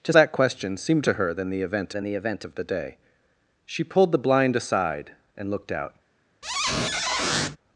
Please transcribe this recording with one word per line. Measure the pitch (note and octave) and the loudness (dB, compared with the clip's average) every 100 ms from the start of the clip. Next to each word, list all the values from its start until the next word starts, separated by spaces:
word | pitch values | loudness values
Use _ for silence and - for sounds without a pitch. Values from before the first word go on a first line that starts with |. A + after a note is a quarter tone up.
To | - | 6
that | D#3+ D3 | 6 6
question | - C3 - G2 F#2+ | 2 0 0 -6 -4
seemed | - D#3+ | 2 2
to | B2 | 2
her | G2 F2+ | 0 0
than | E2+ F#2 | -2 -4
the | F#2+ | -2
event | F#2 G#2 F2 | -2 -2 -4
than | G2+ | -6
the | G2+ | -4
event | G2+ G#2 G2 | -4 -4 -6
of | F2 - | -10 -10
the | |
day. | F2+ F#2 C2+ - _ _ _ _ _ _ - | -4 -4 -6 -12 _ _ _ _ _ _ -12
She | - | -8
pulled | D#3 F#3+ F#3 | 0 4 4
the | E3 | 4
blind | C3 C3 C3 A#2+ | 4 4 4 0
aside | - G2+ F2 D2 D2 - _ - | 0 0 0 -4 -10 -20 _ -10
and | G2+ | -6
looked | G2+ - | -6 -6
out. | E2 C#2+ _ _ _ _ _ - A#5+ C6+ B5 A#2+ - - B5+ - C3 - - _ | -6 -6 _ _ _ _ _ -8 -4 -2 -2 -2 -4 -4 -2 0 0 0 -8 _